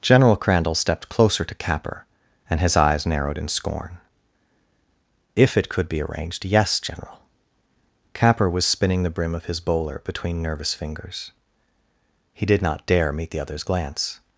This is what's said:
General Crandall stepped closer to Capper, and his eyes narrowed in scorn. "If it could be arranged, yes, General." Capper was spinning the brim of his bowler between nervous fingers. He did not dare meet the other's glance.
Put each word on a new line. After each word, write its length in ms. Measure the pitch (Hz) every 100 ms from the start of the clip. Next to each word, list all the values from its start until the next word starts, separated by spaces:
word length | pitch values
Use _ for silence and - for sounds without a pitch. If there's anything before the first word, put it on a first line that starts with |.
General 340 | - 127 127
Crandall 400 | 104 - 90 82
stepped 340 | 80 - 82 -
closer 360 | - 110 -
to 100 | -
Capper, 500 | - - 76 - - _ _ _ _ _
and 100 | 78
his 160 | 87
eyes 300 | 85 76 76
narrowed 320 | 82 76 71 76
in 100 | 78
scorn. 520 | - - 76 85 87 _ _ _ _ _ _ _ _ _ _ _ _ _
"If 200 | - 127
it 140 | - -
could 180 | - 85
be 140 | 78
arranged, 420 | 73 73 80 -
yes, 360 | 92 107 101 -
General." 400 | - - - - _ _ _ _ _ _ _ _ _
Capper 360 | - 117 120 95
was 160 | 87
spinning 380 | - - 95 92
the 60 | 90
brim 260 | 85 82
of 100 | 85
his 140 | - 82
bowler 420 | - 82 78 -
between 380 | - - 87 85
nervous 320 | 82 76 78
fingers. 580 | - 76 76 90 - - _ _ _ _ _ _ _ _ _ _
He 120 | -
did 160 | 98 101
not 240 | 90 76
dare 280 | - 90 78
meet 180 | 76 82
the 80 | 78
other's 240 | 71 76
glance. 600 | - 92 73 - - - _